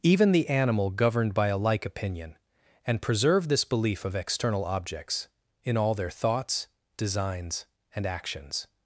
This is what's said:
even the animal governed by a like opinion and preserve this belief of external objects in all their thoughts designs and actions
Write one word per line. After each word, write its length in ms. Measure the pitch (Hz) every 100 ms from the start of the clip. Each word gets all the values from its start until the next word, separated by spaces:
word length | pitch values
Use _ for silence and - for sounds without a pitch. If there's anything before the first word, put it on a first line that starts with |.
even 280 | 165 185 208
the 180 | 175 -
animal 400 | 135 131 107 98
governed 460 | 98 117 117 110
by 140 | 98 104
a 100 | 98
like 260 | 110 110
opinion 520 | 98 - 101 87 82 - _ _ _ _ -
and 160 | 113
preserve 460 | - 110 131 190 165
this 140 | 139
belief 400 | - 120 110 95
of 120 | 98
external 500 | 95 - - 120 101
objects 600 | 87 95 87 80 - - - _ _ _
in 140 | 127 113
all 160 | 107
their 160 | 104 90
thoughts 580 | - 113 120 - - - _ _ -
designs 720 | 107 98 98 92 87 - - _ _
and 140 | - 98
actions 600 | 87 - - 71 - - _